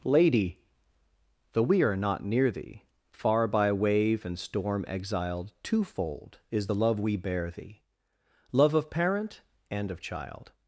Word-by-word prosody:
Lady! 125 Hz, -, +4 dB, 0.9 s
though 115 Hz, -, +3 dB
we 185 Hz, +11 st, +5 dB
are 100 Hz, -, +3 dB
not 100 Hz, 0 st, -1 dB
near 120 Hz, +6 st, +3 dB
thee 115 Hz, -, -10 dB, 0.3 s
Far 115 Hz, +1 st, +2 dB
by 105 Hz, -1 st, +3 dB
wave 105 Hz, +2 st, +2 dB
and 90 Hz, 0 st, -6 dB
storm 100 Hz, +2 st, -3 dB
exiled: 90 Hz, 0 st, -4 dB
Twofold 195 Hz, -, -3 dB
is 105 Hz, -3 st, -2 dB
the 105 Hz, -, 0 dB
love 110 Hz, 0 st, +2 dB
we 105 Hz, -1 st, 0 dB
bear 90 Hz, -2 st, -3 dB
thee 100 Hz, +4 st, -15 dB, 0.7 s
Love 145 Hz, +4 st, +6 dB
of 155 Hz, -1 st, +2 dB
parent 195 Hz, +7 st, -1 dB, 0.3 s
and 100 Hz, -1 st, -4 dB
of 90 Hz, -, -8 dB
child. -, -, -10 dB
105 Hz, 145 wpm, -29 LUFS, 95-125 Hz, 0.9 s, Love